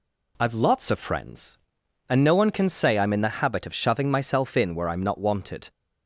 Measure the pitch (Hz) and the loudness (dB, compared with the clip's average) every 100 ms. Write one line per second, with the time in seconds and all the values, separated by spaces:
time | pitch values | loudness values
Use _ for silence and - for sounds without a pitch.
0 | _ _ _ _ 120 113 143 254 - 101 | _ _ _ _ -4 0 0 2 0 -4
1 | - 78 55 - - - _ _ _ _ | -2 -6 -6 -10 -10 -14 _ _ _ _
2 | _ 131 143 185 214 - 190 - 143 104 | _ 2 4 4 2 2 0 2 2 4
3 | 101 104 107 - 139 98 87 - 123 117 | 2 2 0 0 -2 -2 -6 -2 0 0
4 | 139 139 135 135 131 135 98 82 85 87 | 0 0 0 -2 0 0 0 -2 -4 -2
5 | 98 87 101 104 - 67 - _ _ _ | -2 -2 -2 -2 -6 -12 -14 _ _ _